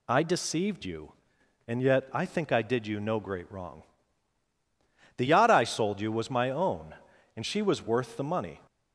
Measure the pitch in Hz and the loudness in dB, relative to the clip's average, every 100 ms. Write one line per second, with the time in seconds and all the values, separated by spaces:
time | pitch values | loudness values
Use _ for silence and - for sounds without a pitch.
0 | - 123 165 175 - 156 202 185 95 80 | 2 0 2 -2 -2 -2 -2 -4 -10 -10
1 | 78 _ _ _ _ _ - 120 131 131 | -12 _ _ _ _ _ -6 0 4 4
2 | - 127 180 - 147 123 110 123 107 104 | 2 -6 -2 -4 0 0 2 -2 -2 -4
3 | 104 113 98 95 85 98 87 71 - _ | -2 -2 -2 -8 -8 -12 -12 -14 -20 _
4 | _ _ _ _ _ _ _ _ _ _ | _ _ _ _ _ _ _ _ _ _
5 | - - 127 175 233 185 117 - 107 101 | -20 -4 4 6 8 6 4 0 -2 0
6 | 110 110 113 127 127 135 185 90 78 - | -2 -2 -2 0 0 0 -2 -2 -10 -20
7 | - _ _ - 110 208 208 123 98 117 | -20 _ _ -10 -4 -2 0 0 0 0
8 | - - 139 175 92 73 _ _ _ | 0 -6 -4 -4 -6 -12 _ _ _